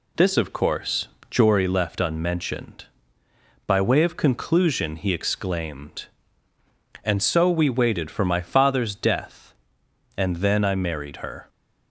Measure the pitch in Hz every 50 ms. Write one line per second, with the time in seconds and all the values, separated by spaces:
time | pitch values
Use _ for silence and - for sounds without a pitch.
0 | _ _ _ - 175 196 - 127 98 - - - - 85 78 76 - - - -
1 | - - _ _ - _ - - 113 110 107 98 95 90 92 92 87 87 - -
2 | 92 82 80 80 82 87 87 85 - - 82 80 78 - - - - _ _ _
3 | _ _ _ _ _ _ _ _ _ _ _ _ _ - 98 95 98 107 127 147
4 | 165 170 - - - 139 123 - - - 160 175 185 165 127 - 85 78 78 82
5 | 80 101 90 80 - - - - - 92 87 85 82 78 73 69 71 - _ -
6 | - - _ _ _ _ _ _ _ _ _ _ _ _ _ _ _ _ _ -
7 | - 107 104 101 - - - 170 175 180 175 160 156 139 120 123 123 120 107 87
8 | 80 78 - - 98 90 87 90 87 - - 135 139 139 127 131 120 107 101 -
9 | - 117 95 76 - - - - - - _ _ _ _ _ _ _ _ _ _
10 | _ _ _ - 95 92 87 85 95 101 104 104 104 98 98 95 92 87 82 76
11 | 73 71 67 - - 65 60 73 - _ _ _ _ _ _ _ _ _